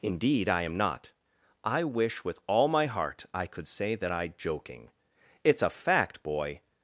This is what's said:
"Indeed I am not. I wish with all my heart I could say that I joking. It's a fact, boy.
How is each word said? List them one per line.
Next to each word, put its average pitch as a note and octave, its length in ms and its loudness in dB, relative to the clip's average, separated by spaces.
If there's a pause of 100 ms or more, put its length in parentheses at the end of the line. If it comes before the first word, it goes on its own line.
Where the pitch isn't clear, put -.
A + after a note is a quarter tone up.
"Indeed G#2+ 480 2
I F2 140 2
am E2+ 140 -4
not. F#2 340 -2 (520)
I C3 200 0
wish A#2 400 0
with F2 240 -4
all A2+ 200 4
my D3+ 200 2
heart E2+ 460 -4
I F#2 120 -2
could - 220 -10
say G#2+ 280 -2
that F#2 160 -4
I E2+ 180 -2
joking. D2 600 -8 (540)
It's D3 180 4
a F#2+ 80 2
fact, - 540 0
boy. D2 380 -4 (220)